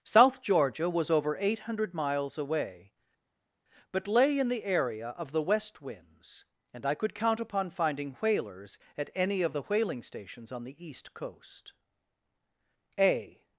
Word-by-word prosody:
South 255 +4 +9
Georgia 170 - +3
was 170 -1 +2
over 150 -1 +3
eight 205 +3 +1
hundred 215 -4 -3
miles 140 -3 -1
away, 140 - -3 1.0
but 190 +1 -3
lay 265 +6 +5
in 265 -3 +2
the 245 -3 -1
area 120 - 0
of 150 +1 -8
the 160 0 +2
west 215 +3 0
winds, 85 - -8 0.3
and 125 +3 -9
I 140 - +3
could 215 +7 -3
count 225 +2 +1
upon 200 -5 -2
finding 145 -6 -1
whalers 100 - -1 0.2
at 145 - -3
any 190 0 +1
of 165 - 0
the 145 - -3
whaling 205 - 0
stations 115 +4 -9
on 120 -1 -7
the 140 +7 -13
east 150 -6 -6
coast. - - -10 1.2
A - - +2
165 Hz, 155 wpm, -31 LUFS, 140-210 Hz, 1.2 s, South